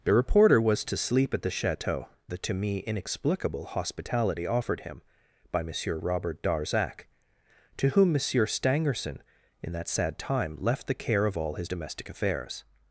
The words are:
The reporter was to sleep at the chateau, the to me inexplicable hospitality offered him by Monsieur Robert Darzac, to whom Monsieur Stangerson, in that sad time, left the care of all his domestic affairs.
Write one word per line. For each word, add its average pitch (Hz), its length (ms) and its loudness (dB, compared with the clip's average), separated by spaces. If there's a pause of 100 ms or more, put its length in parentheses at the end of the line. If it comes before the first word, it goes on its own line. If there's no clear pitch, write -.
The 92 100 4
reporter 147 460 6
was 110 260 2
to - 120 -4
sleep 131 360 0
at 92 100 -2
the 90 80 0
chateau, 80 560 -2 (220)
the 90 80 -4
to - 160 -4
me 101 240 0
inexplicable 98 880 -4
hospitality 92 800 -2
offered 107 360 -2
him 82 200 -12 (500)
by 85 100 0
Monsieur 82 340 -4
Robert 90 460 -2
Darzac, 85 640 -2 (680)
to 135 140 2
whom 190 220 6
Monsieur 131 340 2
Stangerson, 135 720 -2 (420)
in 90 120 -4
that 85 140 -4
sad 80 300 -2
time, 92 420 -2
left 113 280 0
the 139 60 -2
care 107 320 2
of 98 100 0
all 78 180 -2
his 87 140 -4
domestic 85 420 -6
affairs. 82 560 -4 (260)